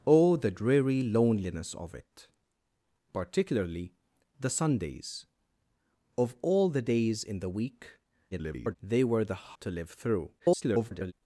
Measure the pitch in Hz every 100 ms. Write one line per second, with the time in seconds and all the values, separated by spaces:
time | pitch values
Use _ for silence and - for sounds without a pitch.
0 | - 156 175 170 113 92 110 139 135 131
1 | 127 113 117 110 92 82 82 - 85 -
2 | - - - _ _ _ _ _ _ _
3 | _ 98 90 - 190 117 90 85 90 _
4 | _ _ _ _ 135 - 156 123 80 64
5 | - - - _ _ _ _ _ _ _
6 | _ - 120 - 170 196 190 139 120 117
7 | 113 107 - 98 92 95 123 _ - -
8 | _ _ _ 90 78 67 113 - 98 117
9 | 127 113 107 92 - - 107 85 85 -
10 | 120 101 73 _ - 175 131 110 110 107
11 | 95 -